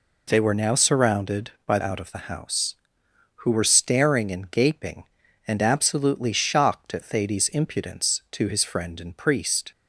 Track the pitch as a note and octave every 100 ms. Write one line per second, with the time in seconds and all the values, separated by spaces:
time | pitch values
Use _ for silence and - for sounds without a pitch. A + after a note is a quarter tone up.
0 | _ _ - A2 G#2+ G#2 G#2+ B2+ - C#3
1 | A#2+ G2+ G2+ G2+ A2 _ - G#2 F#2+ F#2
2 | F2 F#2+ - E2+ - - - - _ _
3 | _ _ _ - - A2 G#2 - - B2+
4 | D3+ C3 G#2 F2+ F#2+ - C3+ - F2 -
5 | - _ _ _ - G#2 G#2+ C#3+ - D3+
6 | C#3 C#3 B2 - - D3+ C3+ - - E2+
7 | - A2+ G2+ G2+ - D3+ D#3+ - F2+ E2+
8 | - - _ - G#2 G#2 - F#2+ E2+ E2+
9 | E2+ D#2+ D#3 C3 - - - _